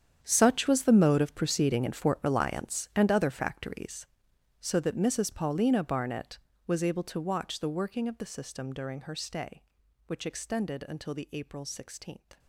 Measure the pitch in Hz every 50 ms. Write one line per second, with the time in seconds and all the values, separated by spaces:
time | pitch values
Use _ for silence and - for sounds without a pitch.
0 | _ _ _ _ _ - - - 220 240 254 - - - 269 262 - - 226 208
1 | 175 151 147 143 147 - - - 160 151 - - 151 139 127 120 131 - - -
2 | - 156 - - - 143 135 117 71 - - - - - - - - - _ 202
3 | 208 202 202 214 175 143 - - - - - - - - - - - - - -
4 | - _ _ _ _ _ _ _ _ _ _ _ - - - 175 147 160 - 160
5 | 185 247 247 - 202 - - - 165 147 147 170 226 262 254 214 160 - 143 131
6 | 123 123 123 117 - _ - - _ _ _ _ _ - 175 160 170 170 170 180
7 | 175 - - 170 156 185 190 175 - - - - - 151 151 175 196 196 - 240
8 | 233 233 233 _ 208 - - - 139 - - - 131 131 135 135 135 135 131 143
9 | - 170 151 147 - - - 165 123 - - - _ _ _ _ _ _ _ _
10 | _ _ 170 - - 165 - - - _ 220 226 208 165 139 139 135 - 151 151
11 | - 156 147 147 143 _ - 147 143 _ - 143 143 - - - - - - -
12 | - 143 - - _ _ - _ _